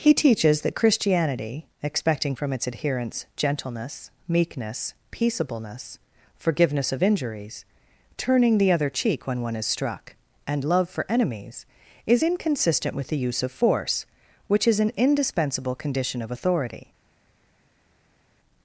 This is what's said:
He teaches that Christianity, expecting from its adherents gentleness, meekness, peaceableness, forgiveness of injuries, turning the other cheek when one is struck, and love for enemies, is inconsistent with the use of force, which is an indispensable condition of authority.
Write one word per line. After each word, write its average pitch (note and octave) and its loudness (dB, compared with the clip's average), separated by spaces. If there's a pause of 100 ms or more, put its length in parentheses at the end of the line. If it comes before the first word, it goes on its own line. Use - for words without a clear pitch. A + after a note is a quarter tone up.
He D4+ 8
teaches D#3+ 4
that - -2
Christianity, D#3 0 (160)
expecting D3 0
from C#3 -2
its B2+ -4
adherents B2+ -4 (100)
gentleness, C3 -4 (160)
meekness, E3 -2 (160)
peaceableness, A#2+ -4 (400)
forgiveness D3 2
of C3+ -2
injuries, A#2 -2 (500)
turning A#3+ 4
the G3 4
other D3+ 2
cheek D#3 -2
when B2 -2
one A2+ -4
is A2 -6
struck, - -6 (340)
and D3 -2
love F3 2
for - -6
enemies, A#2+ -2 (400)
is A#3+ 4
inconsistent D4+ 0
with C#3 -6
the D#3 -2
use B2 -2
of B2+ -2
force, - 0 (420)
which G#3 2
is G#3 2
an G#3+ 0
indispensable F3 0
condition C3 -4
of A2+ -6
authority. C#3+ -2 (1800)